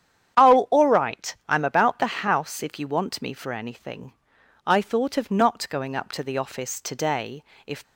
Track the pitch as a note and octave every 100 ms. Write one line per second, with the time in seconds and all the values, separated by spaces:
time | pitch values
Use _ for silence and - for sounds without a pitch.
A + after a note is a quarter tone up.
0 | _ _ _ - C4 B3+ - C#4+ D4 G#3
1 | B2+ - - - - D3+ C#3+ E3+ A3+ -
2 | B3 - G#3 D#3 D#3 - D3+ - C#3+ D3
3 | F#3+ - C3+ C3 C3+ A#2 A#2 A#2+ C3 B2
4 | C3+ _ _ _ _ _ - F#3+ - A#3
5 | C4+ - A#3 G3 A3+ - - C#3+ C3+ C3+
6 | - - C3+ C3 C3+ - B2+ - - C3
7 | D#3 C#3 A2 C#3 _ _ - C#3 -